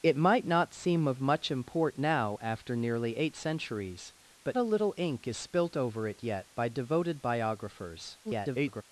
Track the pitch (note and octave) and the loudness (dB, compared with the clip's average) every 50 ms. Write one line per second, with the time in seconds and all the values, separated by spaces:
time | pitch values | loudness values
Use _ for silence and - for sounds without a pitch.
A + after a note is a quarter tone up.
0 | - E3 C#3 C#3 D#3+ F3+ A3+ B3+ - F3 E3+ E3+ E3+ - - - - F3+ F3 E3 | 6 4 6 6 6 6 6 6 4 4 4 4 4 2 -2 -2 0 2 4 4
1 | D#3 C#3 B2+ B2+ C3+ C3+ D3 D#3+ - - D3+ B2+ A#2+ - - E3+ D#3+ D3 - B2+ | 4 2 2 2 2 2 2 2 0 -2 -2 -4 -4 -2 0 0 0 0 0 0
2 | C#3 D#3 D#3+ C3+ A2+ G#2 G#2 - - A2+ A2+ - - - B2 A#2 A#2 A#2 A#2 A#2 | 2 2 2 2 2 0 -2 -4 -4 -4 -4 -4 -4 -4 -2 -2 0 0 0 0
3 | A#2 A#2 A2+ A#2+ D#3 D#3 - - - D#3+ D#3+ D#3+ - - A#2+ G#2 G2 F#2 F2 F2 | -2 -2 0 0 -2 -2 -2 -4 -4 -4 -2 -2 -4 -4 -4 -4 -4 -6 -8 -12
4 | - - - - - - - - - C#3+ - B3+ A#3+ A3+ G#3+ G#3 G#3+ G3+ - - | -16 -18 -20 -20 -20 -20 -20 -6 -6 -2 0 0 2 2 2 2 2 0 0 0
5 | F3+ E3 C3+ A#2 - B2+ A2 - - - - F3 E3+ E3+ - D#3 B2+ A#2+ G#2+ A2+ | 0 0 -2 -2 -4 -6 -6 -6 -8 -2 0 0 0 2 0 -2 -2 0 -2 -2
6 | A2 G#2+ G2+ - - A#2 G#2 F#2+ - - - - A#2+ A#2+ A2+ C3+ B2 A#2 D#3 E3+ | -4 -4 -4 -4 -4 -4 -4 -4 -6 -8 -4 -2 -2 -2 -2 -4 -2 0 0 2
7 | F3 E3+ E3 C#3 - A#2+ A#2+ A#2 A2+ A2 A2 G2+ - G2+ - - G2 E2+ E2 D#2+ | 2 0 -4 -2 -2 -2 0 0 0 0 -2 -2 -6 -12 -10 -10 -12 -10 -10 -12
8 | - - - - - - - G#2+ G2+ C#3+ B2+ B2+ C#3+ C#3 - A2 - - | -14 -14 -16 -12 -8 -4 -4 -2 -2 -2 -2 -2 -2 -2 -4 -8 -12 -10